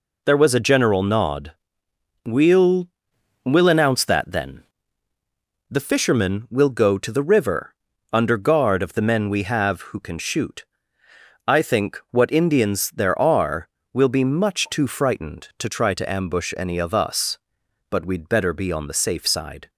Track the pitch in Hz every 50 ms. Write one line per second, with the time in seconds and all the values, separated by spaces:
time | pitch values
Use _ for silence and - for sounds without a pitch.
0 | _ _ _ _ _ - 143 143 151 151 123 120 107 - 139 131 123 110 101 95
1 | 98 101 110 113 95 78 71 71 73 78 _ _ _ _ _ _ _ _ _ _
2 | _ _ _ _ _ 120 113 135 151 170 180 185 185 180 185 185 175 _ _ _
3 | _ _ _ _ _ _ _ _ _ 127 135 170 175 180 165 160 151 139 131 -
4 | - - 95 73 - - 90 85 65 69 65 - _ _ _ _ _ _ _ _
5 | _ _ _ _ _ _ _ _ _ _ _ _ _ _ - 139 - - - 277
6 | - - 151 117 98 92 98 104 117 - 117 131 143 139 123 - 113 101 101 98
7 | - - 107 135 143 156 208 214 139 107 85 - - - _ _ _ _ _ _
8 | _ _ - 113 117 110 120 107 98 143 160 156 135 107 95 92 92 85 - 113
9 | 107 113 117 110 104 101 101 101 98 92 120 110 101 101 95 - - - - 101
10 | - - 82 80 - - - 165 - - _ - - _ _ _ _ _ _ _
11 | _ _ - - - _ _ _ _ - 131 156 160 - 127 110 101 98 - -
12 | _ _ - 120 123 - - 156 170 170 147 135 110 101 101 98 - - _ -
13 | 104 92 85 - 127 160 156 110 82 71 73 82 - _ _ _ _ _ - 123
14 | 135 131 117 135 131 131 139 165 208 208 185 - - - - - 147 123 - -
15 | 143 131 110 - 80 76 76 78 - - _ _ - 104 - - 120 104 92 -
16 | - - 95 95 95 87 85 87 - - - - 92 90 87 87 85 82 104 104
17 | 87 - - - - - - _ _ _ _ _ _ _ _ _ _ _ 101 90
18 | 82 87 92 85 78 _ 113 110 95 90 80 80 95 92 85 80 73 71 73 -
19 | - - 87 78 - - - 87 78 73 71 71 - _ _